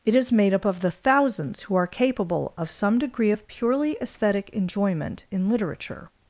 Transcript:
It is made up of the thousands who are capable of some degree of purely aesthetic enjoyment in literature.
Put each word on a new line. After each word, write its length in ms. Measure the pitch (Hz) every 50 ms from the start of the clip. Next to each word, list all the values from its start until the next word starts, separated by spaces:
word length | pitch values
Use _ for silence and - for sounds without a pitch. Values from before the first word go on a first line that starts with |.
| _
It 120 | 220 214
is 160 | 262 254 -
made 200 | 240 214 202 196
up 140 | 190 190 -
of 160 | 208 185 175
the 80 | 185
thousands 760 | 175 - _ _ 262 262 285 277 269 208 - 151 127 104 - -
who 120 | - 190
are 100 | 185 180
capable 680 | 175 - - 247 262 247 - 196 170 175 147 139 - -
of 140 | - 165 160
some 280 | - - 208 202 220
degree 340 | 247 294 254 - - 226 208
of 180 | 208 214 -
purely 500 | - - - 240 233 254 277 302 302 302 -
aesthetic 480 | - - - - 226 208 196 202 196 -
enjoyment 760 | - 214 185 180 - 202 202 196 180 156 - - - - - _
in 160 | - 185 185
literature. 640 | 196 233 233 208 156 - - - - - - - - _ _ _